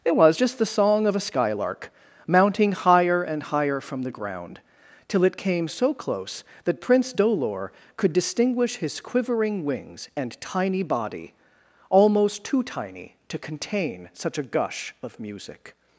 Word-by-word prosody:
It 165 - +2
was 160 0 +7
just 255 0 0
the 225 - +2
song 210 +1 +3
of 205 -1 +2
a - - +1
skylark, 125 - -3 0.3
mounting 200 +4 +5
higher 175 -1 +5
and 155 -4 -5
higher 145 -2 -1
from 135 -2 -7
the 130 - -6
ground, 95 -6 -10 0.5
till 190 -2 +2
it 185 - +4
came 175 -4 -1
so 255 - 0
close - - -7 0.2
that - - -1
Prince 255 0 +3
Dolor 105 - 0 0.3
could 195 -7 +1
distinguish 240 +6 +1
his 155 -5 -5
quivering 220 - -1
wings 140 - -6
and 130 -5 -6
tiny 190 0 -2
body, 105 - -5 0.6
almost 205 +1 +5
too 260 -3 0
tiny 95 - -10
to - - -6
contain 150 - -6
such - - -6
a - - -2
gush - - -4
of - - -12
music. 105 -2 -13
185 Hz, 155 wpm, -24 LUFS, 140-210 Hz, 0.6 s, was